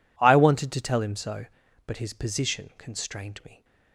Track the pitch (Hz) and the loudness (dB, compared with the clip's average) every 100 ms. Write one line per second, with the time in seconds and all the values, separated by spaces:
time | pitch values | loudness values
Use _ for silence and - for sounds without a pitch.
0 | _ _ 123 139 151 139 135 131 - 120 | _ _ 6 8 6 4 -4 -8 -4 -2
1 | 107 104 - 104 113 _ _ _ - 110 | -2 -6 -8 -10 -14 _ _ _ -12 -10
2 | 113 - 117 104 131 - - - - 107 | -10 -8 -6 -4 -4 -6 -12 -18 -14 -12
3 | - 104 98 101 - _ _ _ _ | -10 -12 -14 -14 -20 _ _ _ _